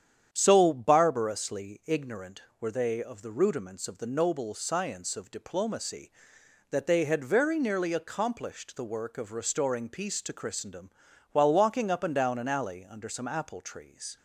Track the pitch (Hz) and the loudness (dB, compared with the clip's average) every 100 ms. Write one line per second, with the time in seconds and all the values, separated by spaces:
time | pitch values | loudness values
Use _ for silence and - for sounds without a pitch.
0 | _ _ _ - - 196 175 135 117 151 | _ _ _ 2 8 8 8 4 6 6
1 | 165 127 107 104 - 101 98 104 - 156 | 6 2 -2 -4 -6 -8 -10 -14 -2 -2
2 | 131 107 92 98 - _ 113 113 120 113 | -2 -10 -12 -16 -20 _ -4 0 0 0
3 | 117 117 117 110 202 147 92 95 - 95 | -6 -10 -10 2 2 2 -8 -10 -12 -8
4 | 117 139 175 147 110 101 - 170 180 92 | -4 2 2 2 -4 -6 -2 -2 -2 -6
5 | 90 110 95 107 - 175 220 143 - 73 | -8 -8 -10 -14 -6 -2 -2 -4 -6 -10
6 | - _ - - _ _ _ 139 139 170 | -16 _ -20 -20 _ _ _ -2 4 2
7 | 147 156 127 208 302 320 240 190 180 165 | 4 0 2 2 4 0 0 0 0 -2
8 | - - 226 233 117 - - - 117 110 | -4 -2 -2 -2 -10 -10 -14 -10 -6 -6
9 | 117 - 107 113 113 - 135 123 117 - | -6 -8 -8 -6 -4 0 0 0 -4 -8
10 | 202 - - - 120 - 104 90 95 _ | -6 -6 -8 -8 -8 -6 -10 -14 -18 _
11 | _ - _ 147 147 160 214 254 208 175 | _ -20 _ 4 6 6 4 2 0 0
12 | 185 139 127 123 123 139 110 90 95 110 | 0 2 0 0 -2 -2 -2 -8 -14 -12
13 | 107 - 123 160 156 92 - - 73 71 | -10 -8 -6 -6 -6 -12 -12 -14 -16 _
14 | - - | -14 -14